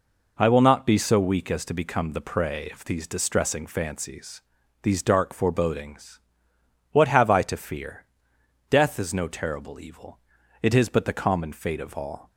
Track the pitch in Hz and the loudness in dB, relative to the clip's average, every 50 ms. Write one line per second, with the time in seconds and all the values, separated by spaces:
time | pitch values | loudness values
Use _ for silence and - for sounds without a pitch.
0 | _ _ _ _ _ _ _ - 104 113 120 123 127 131 131 - - - 107 104 | _ _ _ _ _ _ _ 2 4 6 6 6 6 6 4 4 4 2 2 2
1 | - - 117 104 95 90 98 87 - - 87 78 - - 87 85 85 - - 98 | 4 2 2 2 4 2 0 0 0 -4 -6 -6 -4 -6 -6 -6 -6 -4 -4 -4
2 | 85 80 73 76 - - - 90 85 76 76 76 73 78 - - - - 92 82 | -4 -2 -6 -8 -10 -4 -2 -2 -2 -2 -4 -8 -10 -12 -14 -14 -8 -6 -6 -6
3 | 78 - - 87 - - - 87 82 - - 80 80 90 - 92 82 78 73 - | -6 -8 -6 -6 -6 -2 0 -2 -2 0 -4 -8 -10 -8 -6 -6 -6 -6 -8 -10
4 | - - 67 - - - - - _ _ _ _ _ _ _ _ - 104 98 90 | -12 -14 -14 -16 -18 -18 -20 -20 _ _ _ _ _ _ _ _ -2 -2 -2 0
5 | - - 98 92 90 - - - 95 90 82 87 87 82 76 73 73 73 73 - | 2 2 4 4 2 -2 -4 -2 -2 0 0 0 -2 -2 -2 -6 -10 -14 -18 -20
6 | - - - _ _ _ _ _ _ _ _ _ _ _ _ _ _ _ _ 143 | -20 -20 -20 _ _ _ _ _ _ _ _ _ _ _ _ _ _ _ _ 4
7 | 156 131 139 131 120 110 101 92 - - - - - - 92 71 69 69 - - | 4 6 4 2 4 6 4 2 2 0 -6 -10 -8 -10 -10 -10 -10 -14 -16 -20
8 | _ _ _ _ _ _ _ _ _ _ _ _ _ _ - 139 151 143 - - | _ _ _ _ _ _ _ _ _ _ _ _ _ _ 2 4 4 2 0 -6
9 | 98 82 - 92 87 82 - - - 82 76 71 71 76 - - 82 80 78 - | -6 -4 -2 -4 -4 -4 -6 -6 -6 -6 -6 -8 -10 -14 -16 -16 -16 -18 -18 -18
10 | - 90 - _ _ _ _ _ _ _ _ _ - 113 113 127 120 - - 117 | -20 -20 -20 _ _ _ _ _ _ _ _ _ 0 4 4 4 4 4 0 0
11 | 92 - - - - 107 95 90 80 76 76 - - 85 80 73 71 76 - - | 0 0 -6 -2 0 0 0 0 -2 -8 -12 -8 -6 -6 -6 -6 -8 -10 -10 -10
12 | 71 71 80 - - _ _ | -10 -10 -12 -14 -18 _ _